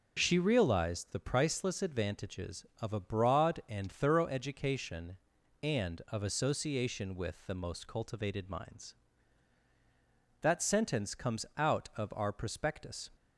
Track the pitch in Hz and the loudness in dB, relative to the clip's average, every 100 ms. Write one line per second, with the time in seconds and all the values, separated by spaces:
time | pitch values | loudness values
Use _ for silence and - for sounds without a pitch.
0 | _ - - 175 180 247 175 95 85 87 | _ -2 2 4 6 6 6 4 2 -2
1 | - - - 123 156 - 190 180 190 127 | -6 -8 0 2 2 0 -2 -2 -2 0
2 | 101 101 104 - 92 90 - _ 113 104 | -2 -2 -8 -8 -8 -10 -16 _ -4 -4
3 | 90 110 120 139 160 165 - 104 98 - | -2 2 6 6 4 0 -8 -6 -6 0
4 | 143 165 165 131 135 135 139 135 - 82 | 4 4 4 -2 -6 -4 -2 -2 -4 -8
5 | 85 92 _ _ _ _ 147 143 90 85 | -8 -12 _ _ _ _ 0 0 0 -4
6 | - 107 101 - 135 147 156 135 123 - | -6 -2 -2 0 0 0 0 0 0 -2
7 | 98 92 85 - - 92 87 90 - 113 | -4 -2 -4 -4 -6 -4 -4 -6 -6 -6
8 | 113 107 104 98 92 82 - - - - | -6 -4 -2 -4 -6 -8 -8 -14 -18 -18
9 | _ _ _ _ _ _ _ _ _ _ | _ _ _ _ _ _ _ _ _ _
10 | _ _ _ _ 151 175 - 202 226 117 | _ _ _ _ 2 2 4 4 4 0
11 | 101 - 127 110 - - 156 107 - - | -2 -2 -2 -2 -6 0 2 2 0 -6
12 | 104 - 104 - 113 - 151 - 131 - | -4 -2 -2 -2 -6 -2 -4 -4 -12 -12
13 | - - _ | -12 -16 _